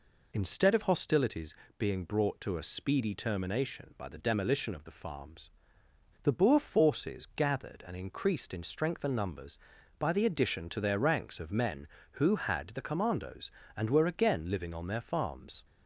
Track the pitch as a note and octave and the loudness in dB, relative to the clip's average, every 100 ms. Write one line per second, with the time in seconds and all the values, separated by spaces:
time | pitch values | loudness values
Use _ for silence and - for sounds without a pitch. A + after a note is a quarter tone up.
0 | _ _ _ A#2 F#2+ - F#3+ G#3+ - F3 | _ _ _ -4 -2 4 4 4 2 0
1 | - D3+ B2+ - D#2 - - _ G#2 F#2+ | 4 2 2 -2 -8 -12 -20 _ 0 0
2 | F2 G#2 G#2 - - E2+ E2 - - C#3+ | 0 2 2 0 -4 -2 -2 -2 0 0
3 | A2 G2 A#2 G2+ F#2+ A2 C3 - - - | 0 -4 -2 -2 0 -2 -2 -6 -16 -12
4 | C2+ D#2+ A#2 G#2+ G2 C#3 - E2 D#2+ - | -12 -4 0 2 2 0 -2 -8 -12 -10
5 | - C#2+ D2 D#2 - _ _ _ _ _ | -10 -8 -12 -16 -20 _ _ _ _ _
6 | _ _ - A#2+ G3+ C#4+ - F#3 D#3 C3+ | _ _ -2 4 6 6 4 4 4 4
7 | - - - - C#3+ C#3 - - - F2+ | -8 -10 -12 -2 0 0 -6 -14 -10 -8
8 | F#2 - G3 E3 - F2 E2+ - D#3+ - | -6 -2 0 0 -4 -6 -6 -2 -2 -2
9 | C#3+ B2 G2 C#2 C#2 - - - - _ | -2 0 -2 -4 -12 -16 -20 -20 -20 _
10 | D3+ F3+ A3 D3 A#2+ - E2+ - G2+ G2+ | 0 2 2 2 0 0 -4 -2 2 2
11 | C#3+ C#3+ - - D#2 G#2 A#2+ C#2+ D2 - | 2 2 -2 -10 -2 0 0 -4 -12 -20
12 | - - D3+ G#3 - D#2+ C#2 - - D#3 | -20 2 2 4 0 -2 -4 -10 -4 -2
13 | A3+ F3+ C2+ B1+ - - - - A2 D3 | 0 -2 -4 -12 -14 -16 -14 -4 2 4
14 | E3 - A3+ G#2 E2+ F#2+ E2+ E2+ F2 A2+ | 4 2 2 2 0 -2 -2 -6 -4 -4
15 | - E3+ G2+ C2 B1+ - _ _ | -2 -2 -2 -6 -12 -14 _ _